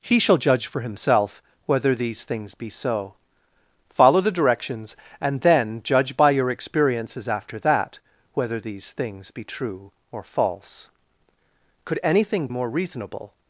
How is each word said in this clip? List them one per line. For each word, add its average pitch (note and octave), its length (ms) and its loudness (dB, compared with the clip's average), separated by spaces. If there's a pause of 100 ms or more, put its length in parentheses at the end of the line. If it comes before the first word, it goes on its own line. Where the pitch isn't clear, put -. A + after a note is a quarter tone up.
He A#3+ 180 2
shall G3 180 6
judge C3 300 2
for - 140 -6
himself A2 600 0 (240)
whether C3+ 280 2
these A#2 280 -4
things G#2+ 320 -8
be A#2 140 -10
so; G#2 440 -4 (760)
follow C#3 300 6
the G3 120 0
directions, B2 640 -2 (260)
and C#3 200 -4
then A2+ 420 2
judge C3 340 0
by D3 140 6
your C3 180 0
experiences A#2+ 800 -2
after G#2+ 300 -6
that C3+ 400 0 (340)
whether A#2 260 -2
these G2+ 320 -10
things G2+ 400 -8
be A#2 120 -12
true G2 480 -10 (200)
or G#2+ 120 -10
false. - 680 -4 (960)
Could D#3 180 -4
anything F3+ 480 0
more B2 180 -4
reasonable? A2+ 640 -8 (160)